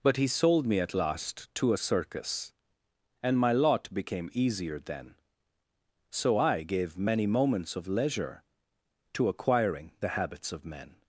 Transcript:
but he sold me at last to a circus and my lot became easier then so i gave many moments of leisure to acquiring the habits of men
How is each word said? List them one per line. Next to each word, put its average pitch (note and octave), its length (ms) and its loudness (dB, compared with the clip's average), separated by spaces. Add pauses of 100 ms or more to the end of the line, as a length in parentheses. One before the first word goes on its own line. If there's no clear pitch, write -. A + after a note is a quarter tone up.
but C3+ 140 4
he C3+ 100 2
sold E3 380 4
me G#2+ 140 2
at F2+ 160 -2
last - 600 -4
to A#2+ 180 2
a G2 40 2
circus - 720 -4 (720)
and B2+ 160 2
my A#2+ 160 4
lot C3 400 2
became F#2 400 -4
easier F#2+ 460 -2
then C#2 360 -10 (920)
so A#2 280 2
i A2 280 2
gave F2+ 340 -2
many G#2+ 280 0
moments A2 500 0
of F2 120 -6
leisure G2+ 560 -4 (720)
to A#2+ 140 2
acquiring F#2+ 720 0
the F#2+ 100 -2
habits - 420 -6
of D2+ 120 -10
men D2+ 320 -14 (120)